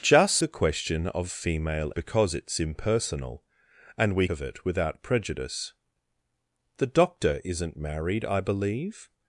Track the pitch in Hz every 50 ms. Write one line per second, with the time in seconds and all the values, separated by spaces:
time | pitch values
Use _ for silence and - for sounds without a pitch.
0 | - - 147 147 190 202 - - 165 - - - 95 80 78 - - - 82 78
1 | 82 90 - 87 90 90 - - - 87 80 78 78 80 78 78 76 76 - 85
2 | 80 - - 110 110 87 80 73 _ - - - 82 80 78 - - 107 110 120
3 | - - - 71 64 64 - - _ _ _ _ _ _ _ - - - - -
4 | 113 104 95 95 92 87 87 71 69 67 - - _ 92 82 92 82 80 - -
5 | - - 127 120 98 - 76 64 65 64 - - - - _ _ _ _ _ _
6 | _ _ _ _ _ _ _ _ _ _ _ _ _ _ _ - 139 120 - 165
7 | 180 170 - _ - 80 71 69 - 90 87 80 87 82 - 76 76 73 76 78
8 | 80 87 98 110 - - 98 98 95 107 101 98 101 101 104 123 160 202 220 -
9 | - _ _ _ _